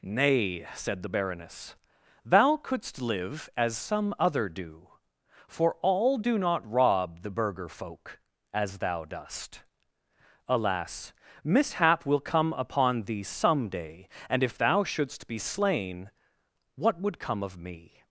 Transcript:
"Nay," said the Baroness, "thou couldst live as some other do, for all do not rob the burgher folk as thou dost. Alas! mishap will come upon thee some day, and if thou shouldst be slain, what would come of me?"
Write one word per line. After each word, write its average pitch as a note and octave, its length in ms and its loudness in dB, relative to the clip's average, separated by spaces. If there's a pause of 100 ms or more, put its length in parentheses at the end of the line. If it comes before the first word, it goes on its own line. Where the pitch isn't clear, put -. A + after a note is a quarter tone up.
"Nay," G#2+ 680 2
said G2+ 300 -4
the G2+ 60 -6
Baroness, F2+ 640 -4 (500)
"thou A#3 320 6
couldst - 440 -6
live A2+ 540 -2
as A#2 220 0
some G#3 400 -2
other C#3 320 2
do, E2 400 -10 (580)
for - 340 0
all G#3 360 2
do A3+ 200 0
not E3+ 320 0
rob F#2+ 520 4
the G#2 80 -6
burgher F#2+ 380 -2
folk - 520 -12 (340)
as G2 260 -2
thou F2 260 -2
dost. - 580 -12 (840)
Alas! G#2+ 680 0 (300)
mishap E3+ 640 4
will C#3+ 140 4
come D#3+ 340 2
upon B2+ 500 2
thee G#2 200 -4
some C#3+ 460 2
day, E2+ 380 -8 (200)
and B2+ 160 2
if A#2+ 140 -2
thou D3+ 260 4
shouldst - 440 -4
be A2+ 100 -6
slain, G2 720 -2 (680)
what E3 240 0
would F#3+ 200 -4
come G#2 240 -2
of F#2 140 -6
me?" E2+ 420 -12 (120)